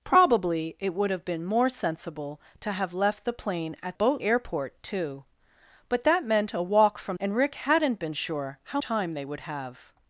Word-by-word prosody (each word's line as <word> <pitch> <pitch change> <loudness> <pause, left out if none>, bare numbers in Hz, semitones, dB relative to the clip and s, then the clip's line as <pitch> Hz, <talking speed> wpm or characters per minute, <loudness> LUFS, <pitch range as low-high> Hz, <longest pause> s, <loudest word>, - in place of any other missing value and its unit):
Probably 180 - +5
it 195 -2 -2
would 200 +2 0
have 185 -2 -3
been 170 -2 -4
more 235 +7 +3
sensible 155 - -5 0.2
to 210 - -3
have 190 -2 -3
left 205 +3 0
the 240 - -1
plane 170 -9 -4
at 180 0 -7
boat 250 +9 +2
airport, 215 - -1
too, 150 -9 -5 0.6
but 245 0 0
that 335 +3 +5
meant 215 -1 +2
a 175 - -1
walk 210 +3 +5
from 190 -2 -6
and 200 +2 -2
Rick 280 +3 +3
hadn't 290 - +2
been 160 -2 -4
sure 140 -3 -4
how 285 - -2
time 215 - -1
they 140 -2 -6
would 145 +1 -8
have. 135 -6 -9
195 Hz, 190 wpm, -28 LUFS, 160-230 Hz, 0.6 s, Probably